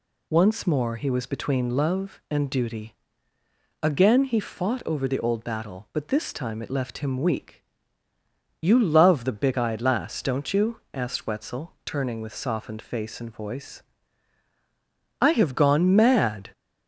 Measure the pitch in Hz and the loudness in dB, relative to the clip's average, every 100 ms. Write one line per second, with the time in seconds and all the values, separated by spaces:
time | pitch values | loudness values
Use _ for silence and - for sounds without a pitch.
0 | _ _ _ 160 196 214 - 143 117 117 | _ _ _ 4 4 2 0 0 0 -2
1 | 139 123 - 135 - 131 123 123 156 190 | -2 -2 -4 -6 -2 0 0 0 0 -2
2 | 196 - _ 147 139 135 120 110 110 _ | -6 -12 _ -2 -2 -2 -2 -4 -10 _
3 | _ _ _ _ _ _ _ _ 156 143 | _ _ _ _ _ _ _ _ -4 4
4 | 196 247 269 226 - - 190 254 - 151 | 4 4 2 -2 -2 -6 -4 -2 -4 -2
5 | 131 127 117 117 117 110 110 92 - 156 | -2 0 0 -2 -4 -6 -6 -12 -6 -8
6 | - 285 - - 120 110 113 135 127 - | 0 -2 -2 -6 -6 -6 -4 -4 -4 -4
7 | 143 131 170 135 - _ _ _ _ _ | -4 0 0 0 -4 _ _ _ _ _
8 | _ _ _ _ _ _ 165 247 190 156 | _ _ _ _ _ _ 2 4 6 6
9 | 180 147 117 107 135 127 117 110 123 113 | 6 6 -2 0 0 0 -2 0 0 0
10 | 85 - - 127 - 196 220 233 _ 135 | -4 -6 -4 -4 -2 0 0 -4 _ -8
11 | 123 - - 107 - 127 165 _ - 147 | -6 -6 -6 -8 -6 -10 -10 _ -8 -4
12 | 127 113 110 - 131 110 - 110 - 117 | -4 -4 -8 -6 -4 -4 -6 -12 -6 -6
13 | 110 - 117 - 104 131 - - _ _ | -6 -8 -12 -8 -8 -8 -10 -20 _ _
14 | _ _ _ _ _ _ _ _ _ _ | _ _ _ _ _ _ _ _ _ _
15 | _ _ 269 302 156 127 143 147 180 196 | _ _ 2 4 0 4 4 4 4 4
16 | 233 247 117 104 98 _ _ _ | 4 4 0 -2 -14 _ _ _